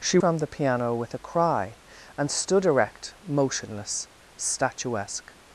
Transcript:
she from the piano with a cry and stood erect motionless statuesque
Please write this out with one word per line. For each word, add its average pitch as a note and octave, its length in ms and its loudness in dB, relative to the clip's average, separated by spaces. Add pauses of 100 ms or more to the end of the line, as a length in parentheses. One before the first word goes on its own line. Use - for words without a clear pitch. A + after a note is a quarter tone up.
she - 140 4
from E3+ 220 4
the D3+ 100 -2
piano B2 440 0
with A#2 220 -4
a B2+ 40 -10
cry C3 580 0 (400)
and C#3+ 140 -2
stood F#3 340 2
erect C3 480 2 (140)
motionless B2+ 800 -2 (280)
statuesque - 960 -4 (220)